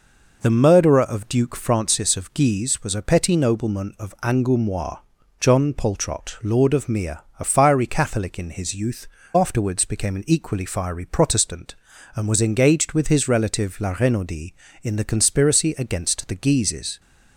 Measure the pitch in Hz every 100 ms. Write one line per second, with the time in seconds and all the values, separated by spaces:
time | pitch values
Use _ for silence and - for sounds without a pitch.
0 | _ _ _ _ 120 117 143 180 165 135
1 | 123 107 104 120 120 - - 113 110 -
2 | 104 - 92 - 135 98 127 - 107 104
3 | - 165 180 170 127 113 117 98 98 -
4 | 104 - 117 127 123 123 110 92 69 -
5 | _ _ _ _ - 131 147 139 110 98
6 | - - - - 104 120 135 143 - 107
7 | 87 76 - - - - 143 139 120 -
8 | 151 113 92 - 85 80 87 98 110 -
9 | - _ - 180 185 123 98 90 - 107
10 | 104 95 98 165 - 101 92 107 90 87
11 | 90 - 160 - - 82 - - _ -
12 | - - 104 107 113 107 131 160 - 156
13 | 147 151 - 117 110 - 101 - 104 92
14 | 127 110 87 80 87 _ - - 120 104
15 | 104 110 - - 143 135 160 147 123 90
16 | 90 - - 95 135 143 104 80 - -
17 | _ _ _